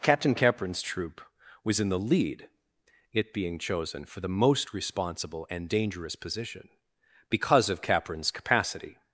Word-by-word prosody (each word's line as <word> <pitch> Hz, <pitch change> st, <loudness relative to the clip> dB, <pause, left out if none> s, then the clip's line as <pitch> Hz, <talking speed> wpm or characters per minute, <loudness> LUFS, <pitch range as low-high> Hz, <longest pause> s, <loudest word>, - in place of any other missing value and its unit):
Captain 145 Hz, -2 st, +5 dB
Capron's 115 Hz, -7 st, +2 dB
troop 85 Hz, -4 st, -6 dB, 0.4 s
was 110 Hz, -1 st, +2 dB
in 105 Hz, -2 st, +1 dB
the 90 Hz, -1 st, 0 dB
lead, 105 Hz, +4 st, +1 dB, 0.6 s
it 110 Hz, 0 st, 0 dB
being 85 Hz, -5 st, -4 dB
chosen -, -, -4 dB
for -, -, -14 dB
the 95 Hz, -, -5 dB
most 125 Hz, +10 st, +3 dB
responsible 90 Hz, -4 st, -4 dB
and 85 Hz, -1 st, -6 dB
dangerous 105 Hz, -5 st, -2 dB
position 115 Hz, +1 st, -8 dB, 0.6 s
because -, -, +5 dB
of -, -, -2 dB
Capron's 80 Hz, +1 st, +1 dB
capacity. -, -, 0 dB
100 Hz, 140 wpm, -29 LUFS, 90-110 Hz, 0.6 s, Captain